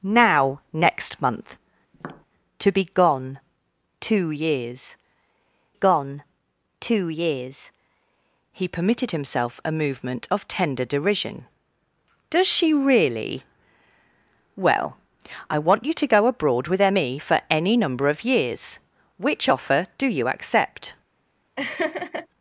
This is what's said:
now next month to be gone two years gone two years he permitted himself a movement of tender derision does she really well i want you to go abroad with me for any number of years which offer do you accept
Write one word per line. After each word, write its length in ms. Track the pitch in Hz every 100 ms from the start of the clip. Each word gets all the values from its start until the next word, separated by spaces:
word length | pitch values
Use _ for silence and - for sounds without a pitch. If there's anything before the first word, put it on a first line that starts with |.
now 580 | 190 226 226 156 135 139 _
next 480 | 156 165 - - -
month 360 | 131 113 - - _ _ _ _ - - _ _ _ _
to 120 | 196
be 140 | 196
gone 560 | 180 - 180 135 131 135 _ _ _ _ _ _
two 320 | - 214 165
years 640 | 147 160 139 120 127 - - _ _ _ _ _ _ _
gone 520 | _ 190 165 139 143 - _ _ _ _ _
two 300 | - 220 170
years 600 | 156 170 135 127 135 - _ _ _ _ _ _ _ _
he 180 | - 180
permitted 420 | - 185 240 240
himself 480 | 160 139 135 120 -
a 60 | -
movement 560 | 160 147 131 127 123 -
of 160 | 196 -
tender 380 | - 165 127
derision 600 | 123 143 170 202 110 - - _ _ _ _ _ _ _ _
does 180 | 330 370
she 280 | - 330
really 680 | 294 269 247 143 113 110 131 - _ _ _ _ _ _ _ _ _ _
well 440 | - 175 - 71 - _ _ - - -
i 100 | 151
want 260 | 156 214
you 80 | 285
to 160 | 330 277
go 180 | 208 226
abroad 400 | - 151 120 131
with 140 | 185
me 400 | 196 196 131 135
for 200 | - 165 -
any 280 | 156 175 240
number 320 | 165 127 143
of 160 | 147
years 560 | 233 240 123 - - - _ _ _ _
which 320 | 233 - -
offer 380 | 135 - 139 185 -
do 120 | 269
you 180 | 160 120
accept 680 | - - 220 - - - - _ _ _ _ _ - 277 - 311 349 349 - 339 _